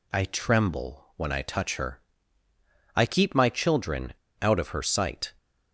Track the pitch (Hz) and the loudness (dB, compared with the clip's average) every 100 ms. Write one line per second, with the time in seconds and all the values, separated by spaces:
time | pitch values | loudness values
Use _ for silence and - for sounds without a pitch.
0 | _ 98 95 - - 113 104 67 64 64 | _ -2 -2 -4 2 4 4 0 -6 -10
1 | _ - 78 69 - - 92 - 65 - | _ -8 -4 -4 -2 -4 -4 -4 -6 -8
2 | _ _ _ _ _ _ _ _ _ - | _ _ _ _ _ _ _ _ _ 0
3 | 117 - 190 139 123 - 175 151 87 69 | 2 2 2 4 2 2 0 0 0 -4
4 | 64 - _ _ 107 101 76 78 - - | -6 -12 _ _ 2 2 0 -4 -2 -2
5 | 95 - - _ _ _ _ | -2 -4 -12 _ _ _ _